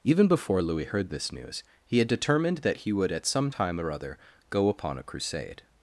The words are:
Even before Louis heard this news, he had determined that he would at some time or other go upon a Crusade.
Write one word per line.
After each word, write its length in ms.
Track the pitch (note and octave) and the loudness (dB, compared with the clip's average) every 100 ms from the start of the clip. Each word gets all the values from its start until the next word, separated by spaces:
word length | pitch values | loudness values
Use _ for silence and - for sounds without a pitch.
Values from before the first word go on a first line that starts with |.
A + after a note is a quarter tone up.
Even 240 | A2+ E3+ G3+ | 4 6 6
before 340 | F3+ - F#2 | 4 2 0
Louis 240 | E2 D#2+ | 2 -2
heard 240 | D2+ G2+ F2+ | 0 -2 -2
this 220 | D2 - | -4 -6
news, 320 | C2+ B1 - - _ | -8 -12 -14 -14 _
he 140 | _ A#2+ | _ 2
had 80 | A#2 | 2
determined 520 | A#2 - D3+ E3 F3 | 0 2 2 2 0
that 180 | G#2 - | -2 -2
he 160 | G#2+ | -2
would 180 | G2+ F#2+ | 0 0
at 140 | E2 | 0
some 260 | - C3+ C#3 | -2 -2 -2
time 320 | - F2+ E2+ | -2 -2 -2
or 100 | E2 | -4
other 260 | D2 C#2+ - - _ _ | -6 -8 -12 -20 _ _
go 200 | G2+ G2+ | 2 2
upon 280 | G2+ E2 C2+ | 2 -4 -6
a 60 | |
Crusade. 600 | - C#2+ - D#2+ A1+ - _ _ | -8 -8 -6 -6 -8 -14 _ _